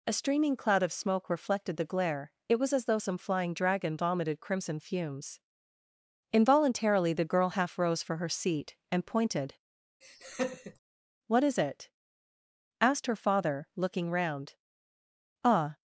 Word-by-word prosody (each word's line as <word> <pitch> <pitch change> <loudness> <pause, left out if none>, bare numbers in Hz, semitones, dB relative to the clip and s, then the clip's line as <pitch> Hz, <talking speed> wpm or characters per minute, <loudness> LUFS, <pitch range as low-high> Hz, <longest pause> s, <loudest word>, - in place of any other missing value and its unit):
A 225 - +1
streaming 285 +4 +2
cloud 205 -5 +3
of 180 -3 +1
smoke 190 +1 -2
reflected 180 +1 -2
the 165 - -1
glare; 150 -5 -2 0.2
it 230 - +6
was 270 +4 0
as 265 -4 +1
though 220 -2 +2
some 195 -4 -3
flying 185 -2 -2
dragon 185 -2 0
vomited 170 -3 -1
crimson 185 -5 -4
fumes. 155 -3 -7 0.9
Involuntarily 220 - +5
the 170 +1 0
girl 180 +2 +2
half 180 -2 -2
rose 170 -2 +1
for 165 - -5
her 170 0 -4
seat 160 -3 -2
and 180 0 -1
pointed. 205 -12 -1 1.7
'What 240 +4 +4
is 285 -3 +2
it?' - - -2 0.9
asked 260 +4 +3
her 235 - +1
father, 175 -8 0
looking 185 -1 -2
round. 160 -5 -2 0.9
'Ah! 160 -11 +3
185 Hz, 140 wpm, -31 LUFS, 165-220 Hz, 1.7 s, it